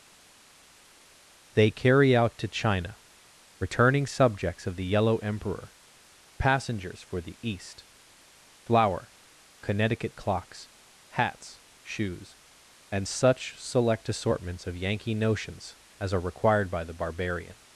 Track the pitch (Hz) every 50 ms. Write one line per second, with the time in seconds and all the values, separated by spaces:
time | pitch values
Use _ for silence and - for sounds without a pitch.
0 | _ - - - - - - - - - - - - - - - - - - -
1 | - - - - - - - - - - - 113 107 110 - - - 127 131 139
2 | 143 131 127 117 117 110 - - - 104 - - - 113 101 92 85 98 - -
3 | - - - - - - - - - - - - 95 - - - 120 127 135 143
4 | 143 123 - - 135 120 104 98 - 87 87 - - - 90 90 92 90 101 104
5 | 110 113 113 110 104 104 107 101 - 101 - - - - - - - - - -
6 | - - - - - - - - - 135 135 135 - - 120 101 90 92 - -
7 | - - - 90 85 - - - - 117 101 92 - - - - - - - -
8 | - - - _ - - - - - - - - _ - 117 113 113 101 90 -
9 | - - - - - - - - - _ _ - - - 101 101 107 113 117 -
10 | - 107 - - - 107 98 - - - - - - - - - - - - -
11 | - - - - 120 98 - - - - - - - - - - - - - -
12 | 107 95 87 - - - - - - - - - - - - - - - 104 98
13 | 98 - - - - 127 127 - - - - - - - - 127 120 117 110 -
14 | - - 110 - - 113 95 - 87 87 87 87 - 92 87 90 90 95 107 110
15 | - 117 110 107 110 110 107 101 - - 87 - - - - - - - - -
16 | 101 95 101 90 85 90 - - - 110 107 104 101 92 92 85 82 82 82 85
17 | 85 82 82 85 90 90 - 85 82 90 95 - - - -